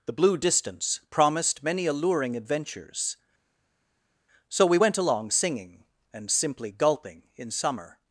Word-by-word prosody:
The - - -6
blue 185 +4 +4
distance 160 - 0
promised 155 +1 +2
many 170 +4 -2
alluring 150 -4 -1
adventures, 145 +7 -5 1.3
so 195 - +3
we 175 -1 +5
went 215 +1 +4
along 110 - -1
singing 90 -3 -1 0.3
and 105 -2 -14
simply 125 -8 0
gulping 150 +7 -1
in 120 -2 -12
summer. 110 - -4
150 Hz, 125 wpm, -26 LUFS, 110-175 Hz, 1.3 s, we